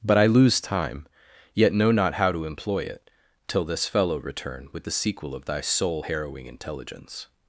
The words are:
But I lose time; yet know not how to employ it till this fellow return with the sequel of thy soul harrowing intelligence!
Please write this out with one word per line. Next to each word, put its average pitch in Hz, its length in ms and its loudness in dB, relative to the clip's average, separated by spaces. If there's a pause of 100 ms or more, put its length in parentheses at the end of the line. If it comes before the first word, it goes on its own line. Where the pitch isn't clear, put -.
But 107 140 4
I 104 80 8
lose 120 340 6
time; 76 460 -4 (480)
yet 104 200 4
know 107 180 4
not 98 240 2
how 95 160 2
to 82 140 -4
employ 82 340 -4
it - 300 -10 (380)
till 90 180 0
this 80 200 -2
fellow 87 340 2
return 67 540 -8
with 85 140 -10
the - 80 -8
sequel 80 420 -4
of 65 120 -10
thy 73 160 -4
soul 82 420 -2
harrowing 71 460 -6
intelligence! - 800 -12 (220)